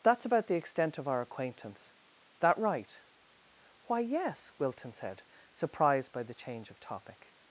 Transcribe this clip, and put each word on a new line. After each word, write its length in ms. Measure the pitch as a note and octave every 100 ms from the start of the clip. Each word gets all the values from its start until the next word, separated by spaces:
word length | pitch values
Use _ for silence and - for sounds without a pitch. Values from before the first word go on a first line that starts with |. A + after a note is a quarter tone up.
That's 220 | A3+ A#3+
about 220 | A#3+ A#3 G#3+
the 80 |
extent 420 | E3+ - - D#3+ D#3
of 100 | C#3+
our 140 | B2+
acquaintance. 720 | B2 - B2+ - A2 G#2 - - - _ - _
That 180 | E3+ E3+
right?" 460 | A3 D3 G2 - - _ _ _ _ _ - -
"Why, 160 | - A#3
yes," 520 | A#3+ D4 E4+ - - -
Wilton 360 | C#3 - B2
said, 300 | - G#2+ F#2+ - - -
surprised 600 | - D#3+ - D3+ C3+ C3
by 120 | B2+
the 100 | A#2
change 360 | A#2 - A#2 A2
of 100 | G2+
topic. 560 | - G2 - F#2+ - - -